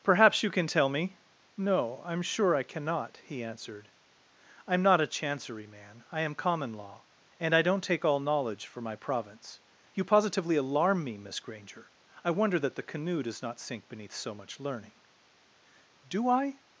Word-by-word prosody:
Perhaps 205 +2 +8
you 215 - +1
can 180 -3 +1
tell 140 -3 +4
me," 180 +8 -3 0.4
"No, 195 - 0
I'm 175 0 -3
sure 185 0 +3
I 135 - +1
cannot," 160 +4 -4
he 130 -5 -9
answered. 110 -2 -11 0.7
"I'm 180 0 +2
not 185 -2 +7
a 155 - +4
Chancery 135 -9 -5
man. 105 +2 -20
I 160 - -2
am 155 -2 -1
Common 155 -7 -1
law, 100 -2 -15 0.3
and 165 -1 +1
I 165 - +9
don't 185 +3 +2
take 175 -2 0
all 145 -4 +4
knowledge 140 -7 -1
for 125 - -12
my 110 -2 -6
province. 110 -1 -6 0.3
You 190 - -1
positively 195 -4 +3
alarm 150 +6 +3
me, 115 -7 -7
Miss 100 -1 -7
Granger. 105 -4 -15 0.3
I 175 - +2
wonder 200 0 +2
that 140 -5 -1
the - - -7
canoe 160 0 -4
does 115 -1 -7
not 120 -1 -7
sink 115 -6 -9
beneath 110 -4 -14
so 110 - -6
much 100 +3 -13
learning." 120 -7 -8 1.1
"Do 205 - -1
I?" 270 +2 +2
150 Hz, 180 wpm, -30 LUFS, 115-180 Hz, 1.1 s, I